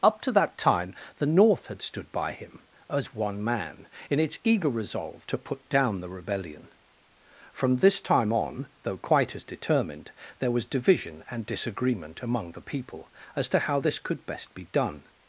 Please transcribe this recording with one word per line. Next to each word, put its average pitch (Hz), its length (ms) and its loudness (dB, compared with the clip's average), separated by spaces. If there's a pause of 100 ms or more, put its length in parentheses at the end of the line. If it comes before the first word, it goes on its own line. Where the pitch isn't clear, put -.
Up 214 180 4
to 262 100 -2
that 196 260 2
time 92 380 2 (220)
the 147 100 0
North 180 400 6
had 98 140 -10
stood - 300 -8
by 80 200 -2
him - 320 -14 (260)
as - 240 -2
one 104 300 -2
man 104 440 -4 (220)
in 143 100 2
its 156 240 -2
eager 202 260 4
resolve 98 580 -4
to - 100 -2
put - 320 -8
down 120 320 2
the 87 80 -8
rebellion. 92 600 -6 (840)
From 127 240 2
this 190 240 4
time 117 320 4
on, 85 340 -2 (160)
though 98 140 -4
quite 139 380 2
as 87 80 -10
determined, 85 680 -2 (280)
there 127 120 0
was 120 140 0
division 123 640 0
and 123 160 -6
disagreement 104 800 -4
among 113 300 -4
the 82 140 -14
people 120 440 -8 (240)
as - 140 -2
to 175 100 2
how 143 200 0
this 143 220 0
could - 260 -6
best - 280 -10
be 90 120 -12
done. 92 440 -2 (180)